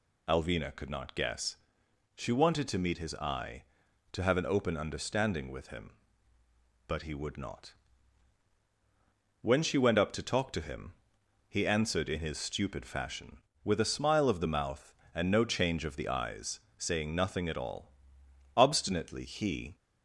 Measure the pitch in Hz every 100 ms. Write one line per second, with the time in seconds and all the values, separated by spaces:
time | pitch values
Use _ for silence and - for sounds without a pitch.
0 | _ _ - 82 82 85 69 - 69 69
1 | 62 - 64 - - - _ _ _ _
2 | _ - - 120 165 151 131 95 90 82
3 | 80 - 73 67 - 58 _ _ _ _
4 | _ - 90 92 65 101 90 80 78 76
5 | - 107 107 82 65 65 - 58 50 _
6 | _ _ _ _ _ _ _ _ - 78
7 | 78 71 73 71 64 - - _ _ _
8 | _ _ _ _ _ _ _ _ _ _
9 | _ _ _ _ 104 135 160 147 123 107
10 | 95 - - 127 135 90 78 58 50 -
11 | _ _ _ _ _ 101 90 104 110 87
12 | 71 78 78 71 - - 98 71 - 67
13 | 65 - - - _ _ - 104 107 -
14 | 147 156 139 90 85 76 69 67 - _
15 | - 82 90 107 113 - 87 82 78 71
16 | 65 64 58 52 55 - _ _ - 82
17 | 76 82 95 95 85 76 60 50 - -
18 | - - - - - - 135 151 - 87
19 | 76 64 64 - 104 67 58 - _ _